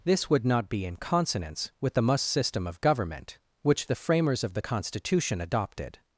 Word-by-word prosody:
This 185 +1 +2
would 145 -5 +4
not 120 -5 +2
be 100 -4 -3
in 90 -1 -8
consonance 100 - -1
with 135 -1 -1
the 130 - +3
must 135 +4 +3
system 125 - 0
of 85 0 -10
government 105 - 0 0.3
which 145 -1 +3
the - - 0
framers 160 -6 +2
of - - -3
the - - -3
Constitution 175 - -1
adopted. 85 -1 -4
125 Hz, 185 wpm, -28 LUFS, 90-150 Hz, 0.3 s, would